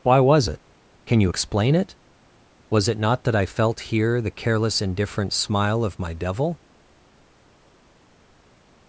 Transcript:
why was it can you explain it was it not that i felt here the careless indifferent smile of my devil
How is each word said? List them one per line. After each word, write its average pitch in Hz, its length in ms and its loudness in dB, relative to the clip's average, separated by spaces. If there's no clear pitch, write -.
why 127 160 6
was 135 280 4
it 76 140 -8
can 117 140 4
you 95 100 4
explain 107 460 0
it 185 220 -2
was 107 180 2
it 110 100 -2
not 107 260 0
that 113 120 0
i 98 100 2
felt 113 340 -2
here 113 280 0
the 107 120 -4
careless 110 500 -2
indifferent 98 500 -4
smile 107 520 -2
of 95 160 -6
my 82 140 -8
devil 98 460 -4